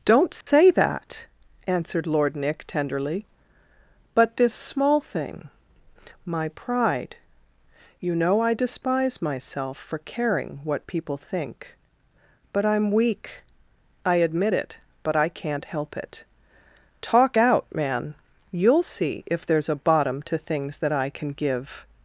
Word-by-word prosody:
"Don't 270 +10 +6
say 310 +6 +7
that," - - -1 0.4
answered 175 -2 -1
Lord 150 -1 +1
Nick 145 +2 -3
tenderly. 145 +6 -3 0.9
"But 230 0 +5
this 240 -2 +4
small 285 +5 +2
thing 295 - -8 0.8
my 165 -3 -3
pride, 245 +8 -2 0.8
you 175 -2 -2
know 175 +5 +3
I 230 0 +3
despise 255 +2 -1
myself 135 -2 -4
for 160 - -8
caring 205 -5 -3
what 150 -3 -4
people 160 -5 -5
think, 145 -4 -8 0.8
but 200 +1 +1
I'm 210 -1 +2
weak. 225 0 0 0.6
I 180 -1 +4
admit 170 +4 +2
it, - - -2 0.2
but 155 0 -1
I 155 +1 +4
can't 150 -4 -6
help 150 -2 -7
it." - - -10 0.8
"Talk 240 0 +5
out, 240 +1 +4
man. 150 0 -3 0.4
You'll 235 - +5
see - - -4
if 170 0 -3
there's 155 -1 +2
a 150 -2 -1
bottom 145 -3 +2
to 165 0 -2
things 145 -3 -5
that 150 -2 0
I 135 -2 0
can 145 0 -7
give!" 140 -2 -4
165 Hz, 135 wpm, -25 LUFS, 150-225 Hz, 0.9 s, say